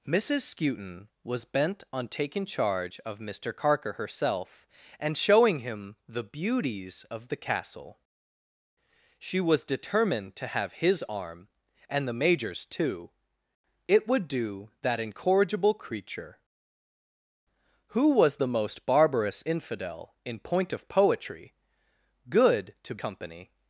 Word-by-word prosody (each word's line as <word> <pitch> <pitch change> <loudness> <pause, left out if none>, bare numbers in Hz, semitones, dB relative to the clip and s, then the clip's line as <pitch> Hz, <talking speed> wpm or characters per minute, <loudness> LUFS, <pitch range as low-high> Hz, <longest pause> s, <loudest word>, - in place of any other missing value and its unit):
Missus 250 - +3
Skewton 100 - -4
was 120 -1 -4
bent 150 - -1
on 130 -2 -4
taking 145 - -3
charge 95 - -2
of 110 -2 -9
Mister 105 -2 -5
Carker 150 -8 0
herself, - - -2 0.3
and 150 +1 -2
showing 210 0 +7
him 105 -4 -9
the 120 +1 -6
beauties 120 - -3
of 115 +1 -10
the - - -4
Castle. - - -5 1.2
She 185 - -2
was 165 -5 +3
determined 135 - -1
to - - -5
have - - -4
his 180 +1 +4
arm, 90 -2 -9 0.4
and 140 -1 -1
the 120 -1 -4
Major's 170 +6 +2
too. - - -3 0.8
It 425 +1 +5
would 255 -8 +1
do 110 -6 -5
that 120 -2 0
incorrigible 195 - +2
creature: 110 - -10 1.5
who 285 +6 +4
was 145 - +6
the 135 - 0
most 110 -4 -2
barbarous 140 -10 +4
infidel 165 0 -6
in 120 -3 -7
point 180 - -1
of - - -8
poetry: 195 +1 +1 0.7
good - - +4
to - - -9
company. 85 +2 -10
135 Hz, 125 wpm, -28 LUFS, -, 1.5 s, showing